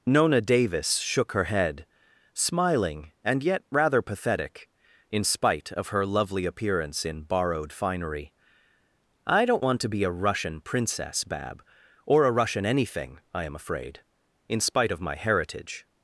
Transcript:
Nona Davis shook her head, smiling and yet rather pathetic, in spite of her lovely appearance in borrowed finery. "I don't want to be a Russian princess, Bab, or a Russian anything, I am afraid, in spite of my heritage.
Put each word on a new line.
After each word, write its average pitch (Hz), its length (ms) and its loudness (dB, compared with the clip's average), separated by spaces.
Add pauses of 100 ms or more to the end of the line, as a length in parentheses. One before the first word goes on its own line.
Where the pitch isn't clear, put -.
Nona 147 360 6
Davis 107 560 2
shook - 360 -2
her 98 100 0
head, 85 420 0 (480)
smiling 107 760 0 (120)
and 131 200 0
yet 185 180 0 (100)
rather 143 300 4
pathetic, 98 680 -4 (440)
in 107 120 0
spite 92 500 0
of 95 160 -6
her 98 180 0
lovely 98 380 0
appearance 85 600 -2
in 78 160 -6
borrowed 82 500 -2
finery. 82 640 -6 (920)
"I 202 180 4
don't 240 180 2
want 127 200 2
to 113 80 0
be 101 140 0
a 90 80 2
Russian 87 500 -2
princess, - 640 -4
Bab, 71 360 -8 (440)
or 151 180 6
a 127 80 6
Russian 110 340 0
anything, 85 540 -2 (140)
I 87 100 -4
am 73 120 -8
afraid, 65 440 -8 (480)
in 110 140 -2
spite 117 300 0
of 85 100 -4
my 76 140 -4
heritage. 87 720 -2 (180)